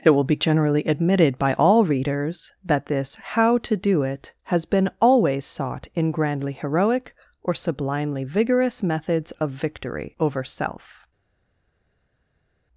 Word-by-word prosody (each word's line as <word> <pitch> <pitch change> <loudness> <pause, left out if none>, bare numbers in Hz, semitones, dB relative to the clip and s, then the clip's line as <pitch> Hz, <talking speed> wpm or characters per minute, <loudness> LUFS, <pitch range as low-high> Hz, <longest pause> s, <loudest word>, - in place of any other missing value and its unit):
It 160 - +8
will 140 -1 +4
be 150 +3 +1
generally 150 -1 +2
admitted 165 -2 +3
by 135 -1 +1
all 215 +10 +5
readers 145 +2 -2
that 150 -5 0
this 135 -2 -2
How 230 +2 +2
to 220 -2 -2
do 190 -4 +1
it 135 0 -6
has 170 -2 0
been 195 -1 +2
always 225 - +4
sought 135 -3 -4
in 160 -2 +1
grandly 145 -3 -2
heroic 190 - 0 0.3
or 180 - -1
sublimely 145 -3 -3
vigorous 230 - +1
methods 160 -2 -2
of 155 -2 -4
victory 145 +3 -7
over 145 -5 -1
self. - - -7
155 Hz, 135 wpm, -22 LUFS, 140-190 Hz, 0.3 s, It